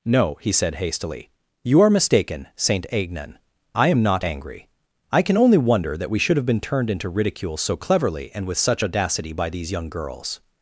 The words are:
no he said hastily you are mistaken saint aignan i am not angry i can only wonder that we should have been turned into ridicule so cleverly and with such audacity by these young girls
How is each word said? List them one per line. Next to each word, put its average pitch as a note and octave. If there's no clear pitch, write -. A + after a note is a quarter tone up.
no A#2
he G#2
said E2+
hastily D#2+
you B2+
are G#3
mistaken F#2+
saint F#2+
aignan F2
i C3
am C#3
not F#2+
angry D2
i D#3+
can F#3+
only A#3
wonder G#2
that D#2
we G#2+
should E3
have B2+
been A#2
turned B2+
into F#2+
ridicule F#2
so -
cleverly F2+
and G2
with F2+
such -
audacity E2+
by E2+
these E2+
young E2
girls C#2+